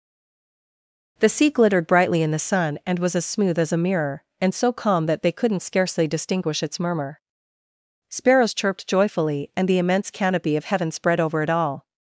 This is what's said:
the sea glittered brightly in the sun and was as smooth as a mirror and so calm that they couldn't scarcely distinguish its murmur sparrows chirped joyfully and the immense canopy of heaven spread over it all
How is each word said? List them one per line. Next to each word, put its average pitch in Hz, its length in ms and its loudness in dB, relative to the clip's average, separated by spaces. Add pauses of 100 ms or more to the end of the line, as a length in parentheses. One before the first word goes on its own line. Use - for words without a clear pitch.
(1200)
the 220 100 4
sea 302 200 4
glittered 202 380 4
brightly 175 340 4
in 156 100 0
the 156 60 0
sun 160 480 -2
and 180 140 -2
was 175 160 -2
as 170 100 0
smooth 185 320 0
as 165 160 0
a 165 40 0
mirror 165 460 -2 (160)
and 185 140 0
so 247 180 0
calm 185 360 0
that 156 160 -2
they 170 80 2
couldn't 214 300 -2
scarcely 180 460 -2
distinguish 160 540 -4
its - 180 -6
murmur 165 420 -6 (880)
sparrows 254 420 2
chirped - 340 -4
joyfully 156 720 0
and 185 100 0
the 185 120 2
immense 180 320 0
canopy 180 460 -2
of 147 80 -4
heaven 175 260 -2
spread 170 280 0
over 160 220 0
it 151 80 -2
all 160 380 -2 (140)